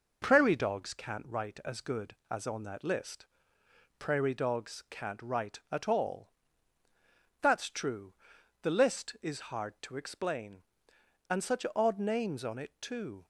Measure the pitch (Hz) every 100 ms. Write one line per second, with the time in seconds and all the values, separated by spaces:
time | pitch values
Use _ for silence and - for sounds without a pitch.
0 | _ _ - 277 269 143 110 101 - -
1 | - 107 123 117 107 - - 120 - 120
2 | 104 - _ 110 127 110 104 98 160 175
3 | - - - _ _ _ _ - _ _
4 | - 143 135 123 127 120 110 - - -
5 | 110 104 117 123 104 - _ 151 - 220
6 | 104 - - _ _ _ _ _ _ _
7 | _ _ _ _ 285 240 - - 143 110
8 | 95 _ - - _ _ 160 180 277 -
9 | - - 165 143 - 117 107 _ - 131
10 | - - 180 139 104 95 _ _ _ _
11 | _ _ _ 185 - 247 - 214 226 196
12 | 202 226 220 135 120 113 147 _ - 240
13 | 180 98